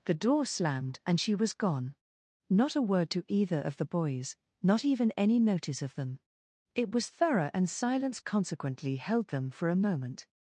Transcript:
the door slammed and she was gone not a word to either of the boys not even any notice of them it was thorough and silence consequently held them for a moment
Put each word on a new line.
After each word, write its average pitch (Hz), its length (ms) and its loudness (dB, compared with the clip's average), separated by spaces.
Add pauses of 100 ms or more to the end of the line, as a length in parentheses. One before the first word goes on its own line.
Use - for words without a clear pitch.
the 185 80 0
door 254 320 2
slammed 131 600 -4
and 170 160 2
she 214 160 0
was 208 180 -2
gone 139 420 -2 (540)
not 226 260 4
a 302 60 2
word 190 300 2
to 175 160 -2
either 196 340 2
of 143 160 -4
the 160 80 -2
boys 143 520 -4 (260)
not 208 220 4
even 247 320 2
any 220 220 4
notice 190 420 0
of 139 140 -6
them 131 240 -6 (540)
it 233 180 -2
was 233 180 -2
thorough 240 440 2
and 185 160 2
silence 262 500 -2
consequently 143 760 -2
held 208 320 -2
them 131 240 -4
for - 160 -4
a 170 80 2
moment 165 520 -2 (200)